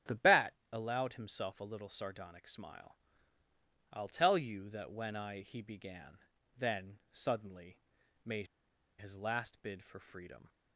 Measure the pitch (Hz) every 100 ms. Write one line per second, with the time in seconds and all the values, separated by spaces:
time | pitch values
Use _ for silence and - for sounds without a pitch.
0 | - 110 190 180 110 _ _ 113 113 123
1 | 131 - 107 - 95 - 104 107 - -
2 | 98 98 87 87 - - 82 - 50 -
3 | _ _ _ _ _ _ _ _ _ 107
4 | 101 - 175 196 127 101 101 104 71 107
5 | 110 107 104 101 98 117 107 104 98 90
6 | 71 76 - _ _ 123 123 101 95 101
7 | _ - - 113 104 92 87 - _ _
8 | _ _ 113 107 95 _ _ _ _ -
9 | 101 98 107 117 113 - 110 95 - 95
10 | - 95 87 60 - _ _